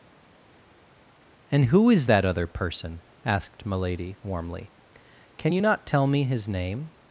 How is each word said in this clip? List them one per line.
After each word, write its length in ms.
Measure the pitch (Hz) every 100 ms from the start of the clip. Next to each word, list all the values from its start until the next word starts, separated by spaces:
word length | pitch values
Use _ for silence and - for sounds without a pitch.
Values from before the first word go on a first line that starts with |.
| _ _ _ _ _ _ _ _ _ _ _ _ _ _ _
"And 160 | 143 127
who 240 | 175 233
is 180 | 214
that 200 | 123 104
other 220 | 95 85 85
person?" 540 | - 90 - 82 82 _ _
asked 400 | 123 101 - -
Milady, 520 | 104 95 92 87 87 98
warmly. 480 | 101 90 85 87 92 _ _ - - - - -
"Can 160 | 160
you 100 | 180
not 260 | 208 196 -
tell 200 | 143 139
me 180 | 143
his 240 | 131 127 104
name?" 440 | 95 90 110 160 _ _